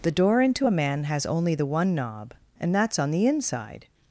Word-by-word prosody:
The 170 - 0
door 195 +9 +4
into 260 +1 +2
a 255 - +4
man 145 -6 0
has 145 -1 -2
only 165 +1 0
the 150 -1 -1
one 165 +6 0
knob. 115 -5 -7 0.3
And 175 +2 -1
that's 215 -2 +1
on 140 0 0
the 185 +9 +2
inside. 285 -1 -3
165 Hz, 220 wpm, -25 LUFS, 145-215 Hz, 0.3 s, door